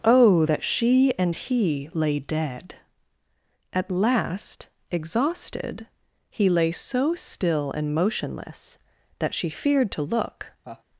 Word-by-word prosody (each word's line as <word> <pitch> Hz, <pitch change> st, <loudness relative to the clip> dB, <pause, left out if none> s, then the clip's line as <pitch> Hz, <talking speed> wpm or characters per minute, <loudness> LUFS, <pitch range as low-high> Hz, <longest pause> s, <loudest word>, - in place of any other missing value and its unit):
"Oh, 220 Hz, -9 st, +7 dB
that 155 Hz, -1 st, 0 dB
she 255 Hz, +2 st, +4 dB
and 175 Hz, -2 st, +1 dB
he 165 Hz, -, -1 dB
lay 150 Hz, -2 st, 0 dB
dead!" 145 Hz, -3 st, -5 dB, 1.0 s
At 185 Hz, +1 st, -1 dB
last, 200 Hz, 0 st, -1 dB, 0.2 s
exhausted, 225 Hz, -, -2 dB, 0.4 s
he 200 Hz, -4 st, +2 dB
lay 165 Hz, -2 st, +2 dB
so 270 Hz, -, +1 dB
still 160 Hz, -, 0 dB
and 150 Hz, 0 st, -3 dB
motionless, 185 Hz, +8 st, -3 dB, 0.4 s
that -, -, -1 dB
she -, -, -1 dB
feared 280 Hz, -7 st, +1 dB
to -, -, -3 dB
look. 195 Hz, +11 st, -4 dB
180 Hz, 115 wpm, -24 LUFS, 155-240 Hz, 1.0 s, Oh